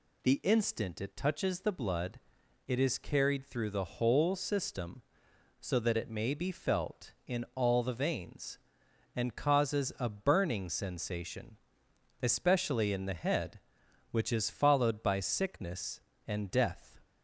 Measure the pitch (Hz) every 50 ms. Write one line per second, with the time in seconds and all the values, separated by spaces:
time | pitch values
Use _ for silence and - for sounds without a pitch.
0 | _ _ _ _ _ 131 139 - - 185 220 226 202 - - - 104 90 82 -
1 | 98 98 _ - - 147 151 - - 190 185 - _ 214 185 175 127 98 90 85
2 | 87 101 110 - _ _ _ _ _ _ _ _ _ - 127 123 135 131 - -
3 | - - 147 143 139 139 143 139 135 - - 123 110 107 95 101 92 - - -
4 | 117 117 123 143 160 175 190 185 - - 208 202 - - - - 87 87 - 131
5 | _ _ _ _ _ _ _ _ _ _ _ _ - - 135 123 107 117 110 113
6 | - - 110 107 110 123 147 147 180 185 180 - - - 110 87 85 - - _
7 | - - - _ _ - 127 120 120 - _ 131 127 120 120 123 117 127 120 113
8 | 135 170 156 101 87 92 - - - - - _ _ _ _ _ _ _ _ _
9 | _ _ _ 127 120 123 - - - 147 143 143 147 139 - 143 139 131 - -
10 | 127 117 104 101 _ 139 156 190 196 165 120 101 95 87 - - 104 92 90 87
11 | - - 90 85 85 - - 101 - 113 107 _ _ _ _ _ _ _ _ _
12 | _ _ _ _ - 120 - - _ 175 185 180 - - 139 113 110 104 98 95
13 | 95 98 90 - - 185 190 104 82 85 - - _ _ _ _ _ _ _ _
14 | _ _ - 117 110 - 120 110 - - - - - 143 147 135 123 113 110 104
15 | - 104 98 98 95 - - - 190 185 - - - 87 90 - - - - -
16 | _ _ _ _ _ - 104 104 104 95 - 123 123 92 82 - - - - -
17 | - _ _ _